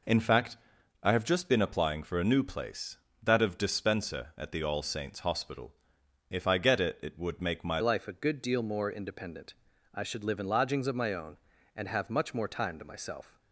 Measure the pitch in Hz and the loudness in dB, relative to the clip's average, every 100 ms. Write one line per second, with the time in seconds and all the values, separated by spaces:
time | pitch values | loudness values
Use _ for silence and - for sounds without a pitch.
0 | - 113 - 113 120 - _ _ _ _ | 4 4 6 4 4 -14 _ _ _ _
1 | 98 113 110 175 - 120 98 - 80 76 | 4 4 4 0 4 4 4 2 2 0
2 | - 87 95 139 135 - 58 - - - | -2 0 4 4 2 -6 -8 -10 -14 -14
3 | _ _ 110 113 110 87 101 - 110 110 | _ _ 4 4 4 2 -2 2 2 0
4 | - 69 60 - 73 82 76 76 - - | -2 -8 -8 -10 -8 -4 -2 -2 -2 -6
5 | 69 - 90 82 - 65 58 _ _ _ | -8 -4 -2 -2 -6 -12 -12 _ _ _
6 | _ _ _ 92 95 92 123 120 85 - | _ _ _ -2 2 4 4 4 2 -2
7 | 76 80 87 - 87 82 85 80 117 110 | -10 -4 -6 -2 -4 -2 -2 0 0 0
8 | - 90 147 147 123 123 110 104 104 104 | -4 -4 -4 -2 -2 -2 -2 -2 -4 -4
9 | 95 - 92 78 - - _ _ _ - | -8 -8 -10 -10 -16 -20 _ _ _ -8
10 | 104 113 104 101 98 110 131 139 131 123 | -8 -4 -4 -2 0 2 2 0 -2 -2
11 | 113 92 78 76 _ _ _ - 104 107 | -2 -4 -8 -16 _ _ _ -10 -4 -4
12 | 98 123 - 120 104 - 104 80 76 - | -2 -4 -2 -4 -4 -2 -4 -4 -12 -12
13 | - 73 - _ _ | -10 -10 -12 _ _